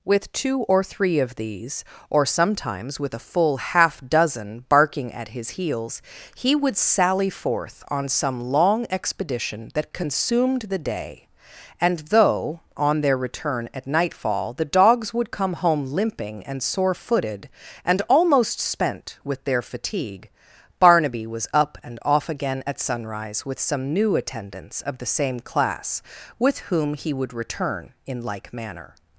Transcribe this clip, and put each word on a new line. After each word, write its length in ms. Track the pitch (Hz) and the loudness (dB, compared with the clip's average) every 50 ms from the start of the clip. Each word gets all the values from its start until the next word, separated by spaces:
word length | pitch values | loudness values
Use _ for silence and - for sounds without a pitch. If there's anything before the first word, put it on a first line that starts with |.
| _ | _
With 280 | - 202 202 - - | 4 2 2 2 -2
two 300 | - - - 262 269 269 | -8 -4 -2 0 0 0
or 220 | - - 190 190 196 | 2 4 4 4 4
three 360 | - - - 196 185 170 147 | 0 -2 0 2 4 4 4
of 160 | 131 120 120 | 2 2 -2
these, 480 | - 110 110 104 90 107 135 - - - - - - - _ | -6 -6 -6 -6 -8 -8 -8 -10 -10 -12 -14 -20 -20 2 _
or 160 | - 151 139 | 6 6 6
sometimes 760 | - - - 170 196 214 - - 131 101 92 104 131 143 - | 4 4 4 4 4 2 -2 -4 -4 -4 -4 -6 -8 -6 -4
with 140 | 143 - - | -4 -4 -4
a 60 | 117 | -8
full 380 | - - - 175 170 156 139 | -10 -2 2 4 4 4 2
half 460 | 127 - - - 175 170 160 - - 131 | 0 -4 0 6 6 6 6 4 -6 -4
dozen 580 | 123 156 156 170 160 - 123 104 101 110 120 | 4 6 6 6 4 2 -6 -10 -10 -12 -12
barking 520 | 123 _ 147 143 151 147 - 147 123 117 - | 0 _ 6 6 6 6 2 -6 -6 -6 -6
at 160 | 117 113 - | -8 -10 -8
his 220 | 110 127 117 - | -8 -10 -10 -8
heels, 520 | - - 185 160 131 113 113 113 - - - - - - - - - | -8 -4 -2 -2 -2 -2 -4 -6 -8 -12 -14 -18 -20 -20 -20 -20 -14
he 180 | - - 254 285 | -2 0 2 2
would 220 | 294 277 269 - | 2 2 0 0
sally 520 | - - - - - 180 180 190 190 196 196 | 0 -2 -2 2 2 2 2 2 2 0 -2
forth 540 | - - - 139 117 101 85 - - - - - | -2 -2 -2 -2 -2 -2 -4 -8 -14 -20 -8 -6
on 180 | 143 139 139 | -4 -4 -2
some 420 | 135 - - - 139 131 120 120 123 | -2 -2 -2 -2 -2 -2 -4 -4 0
long 380 | 135 147 170 196 214 233 240 - | 2 4 4 4 2 0 -2 -4
expedition 800 | 190 185 - - - - 185 147 131 117 - - - 107 113 117 _ | -4 -4 -4 -8 -6 -6 -4 -4 -4 -4 -4 -6 -8 -10 -12 -4 _
that 160 | 147 156 _ | -4 -4 _
consumed 720 | - - - 147 - - - - 233 240 254 254 262 254 | -6 -6 -4 -4 -2 -4 -2 0 2 2 2 2 0 -2
the 160 | 220 190 196 175 | -2 -4 -6 -4
day; 480 | 143 127 107 92 76 78 73 - _ _ _ _ _ - - - - - - _ | -4 -4 -4 -4 -6 -8 -12 -16 _ _ _ _ _ -20 -20 -20 -20 -20 -4 _
and 180 | 175 180 180 160 | 0 0 0 0
though, 600 | 151 151 202 226 208 139 107 98 95 127 170 165 _ _ _ | -2 4 6 6 6 6 4 2 -2 -4 -6 -8 _ _ _
on 240 | - 147 147 151 156 | -2 0 2 2 2
their 160 | 147 143 135 | 2 2 2
return 520 | 127 127 123 - - - 151 131 120 117 - - | 2 0 -4 -6 -6 -4 -2 -2 -2 -4 -6 -8
at 140 | 131 - | -10 -6
nightfall, 640 | 135 147 160 175 - - - - 110 101 98 95 107 123 | 0 0 0 0 0 -4 -4 -2 -2 0 0 -2 -4 -2
the 160 | - 160 143 | -4 -4 0
dogs 460 | - 185 190 220 247 240 220 - - | 4 4 6 6 4 4 -2 -4 -4
would 160 | 233 240 - | -4 -4 -4
come 240 | - - 196 190 175 | -2 -4 -2 -2 -2
home 320 | - 185 170 156 147 139 | 0 2 2 2 2 0
limping 580 | 131 139 175 214 226 - - 110 104 107 107 - | -2 -2 0 -2 -2 -2 -4 -8 -8 -8 -10 -8
and 160 | - 139 135 | -8 -8 -6
sore 320 | - - - 190 185 185 180 | -6 -4 -2 0 0 0 -2
footed, 560 | - - - 233 208 123 107 104 101 - - - - - - - - _ | -4 -2 0 0 0 0 -2 -6 -8 -12 -18 -20 -20 -20 -20 -20 -8 _
and 200 | - 180 185 - | 0 0 0 2
almost 540 | - 254 302 359 349 302 254 226 - - - | 4 4 4 6 6 4 4 4 2 -2 -6
spent 560 | - - - _ 185 143 104 90 _ - - _ _ | -6 -8 -4 _ -2 -2 -2 -6 _ -16 -18 _ _
with 220 | 139 139 - _ | -4 -4 -4 _
their 180 | 139 131 123 117 | 0 0 0 -2
fatigue, 680 | - - 120 - - - 196 139 104 98 92 95 - _ _ _ _ - - - _ _ _ | -4 -10 -8 -8 -6 -4 -4 -6 -6 -8 -12 -16 -20 _ _ _ _ -20 -20 -20 _ _ _
Barnaby 460 | 185 175 170 170 156 135 120 113 110 | 8 8 8 8 4 2 -2 -4 -6
was 220 | 113 113 113 - - - | -6 -6 -8 -6 0 2
up 240 | 151 151 - - - - | 2 2 2 -4 -18 -14
and 140 | 127 120 113 - | -12 -12 -6 0
off 260 | 135 147 151 - - | 2 2 2 0 -2
again 340 | 156 139 143 135 131 135 131 | -6 -4 -4 -4 -4 -4 -4
at 160 | 143 139 - | -6 -6 -6
sunrise 640 | - - 123 117 113 110 110 107 110 107 107 - - | -4 -4 -4 -4 -4 -8 -8 -8 -8 -8 -8 -8 -6
with 160 | 135 131 - | -6 -6 -6
some 320 | - - 151 131 131 139 151 | -4 -4 -4 -2 -2 -2 0
new 240 | 190 220 214 180 | 0 2 2 2
attendants 640 | 135 - - - 117 101 98 92 85 78 101 - - | 0 -2 -4 -8 -8 -10 -10 -12 -14 -14 -12 -14 -8
of 160 | - 143 135 | -8 -8 -8
the 80 | - 123 | -6 -8
same 340 | - - - 143 135 127 120 | -6 -2 -2 -2 -2 -2 -6
class, 640 | - - - 151 135 110 95 - - - - - - - - - - - - | -8 -4 0 0 0 0 -2 -6 -8 -10 -10 -10 -10 -14 -20 -20 -20 -20 -6
with 220 | _ 233 277 - - - | _ 0 0 0 0 -4
whom 280 | - 190 165 151 147 147 | -2 0 0 0 -2 -4
he 180 | 143 - 160 143 | -4 -6 -6 -4
would 200 | 131 131 127 127 | -4 -4 -6 -4
return 600 | 117 117 - - - 190 151 110 87 73 - _ _ _ | -8 -8 -8 -6 -6 -4 -4 -4 -6 -8 -12 _ _ _
in 180 | - 127 123 117 | -8 -8 -6 -6
like 300 | 113 101 98 - - - | -6 -8 -8 -10 -12 -10
manner. 440 | 120 113 107 90 85 80 - - _ _ _ _ | -10 -10 -10 -10 -12 -16 -18 -20 _ _ _ _